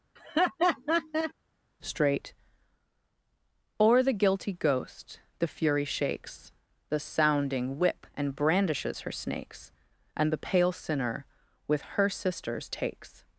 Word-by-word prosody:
Straight, 140 -2 0 1.5
o'er 235 +4 +7
the 265 0 +3
guilty 195 -1 +2
ghost, 145 -7 -2 0.2
the 170 - +2
Fury 145 -2 +1
shakes - - -4 0.4
The 150 0 0
sounding 140 -3 +1
whip 180 - +1
and 140 -1 -3
brandishes 160 +1 +1
her - - -6
snakes, - - -7 0.4
And 155 0 +2
the 155 - -3
pale 180 -1 +3
sinner, 140 -7 -3 0.4
with 150 -1 +1
her 200 0 +4
sisters, 185 -2 -4
takes. - - -7
155 Hz, 105 wpm, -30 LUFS, 145-185 Hz, 1.5 s, o'er